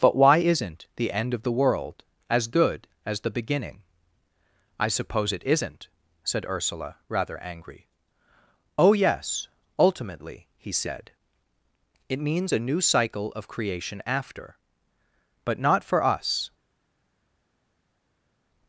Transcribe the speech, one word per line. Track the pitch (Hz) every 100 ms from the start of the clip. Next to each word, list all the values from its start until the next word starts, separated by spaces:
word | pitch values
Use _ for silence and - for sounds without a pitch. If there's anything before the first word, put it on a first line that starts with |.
But | 127
why | 131 135 160
isn't | 170 170 95 80 -
the | - 120
end | 101 120
of | 117
the | 120
world | 120 135 92 71 - _ _ _
as | 120 117
good | 165 135 78 _ _
as | - 107
the | 113
beginning?" | 117 117 143 87 65 _ _ _ _ _ _ _ _ _ -
"I | 113
suppose | - 107 110 104
it | 92
isn't," | 127 156 95 73 - _ _ _
said | - 110
Ursula, | 92 92 - 82 76 - _
rather | 107 92 80
angry. | 90 85 82 - _ _ _ _ _ _ _ _ _ -
"Oh | 175
yes, | 208 185 76 - - - _ _ -
ultimately," | 180 - 104 80 78 60 _ _
he | 104
said. | - 87 64 - _ _ _ _ _ _ _ _ _ _
"It | 135
means | 151 165 185
a | 113
new | 120 160
cycle | - 131 117 104 104
of | 110 -
creation | - 107 90 - 101 -
after, | 135 - - - _ _ _ _ _ _ _ _ _
but | - 117
not | 135 196
for | - 180
us. | 131 95 - - - _ _ _ _ _ _ _ _ _ _ _ _ _ _ _ _ _ _ _ _ _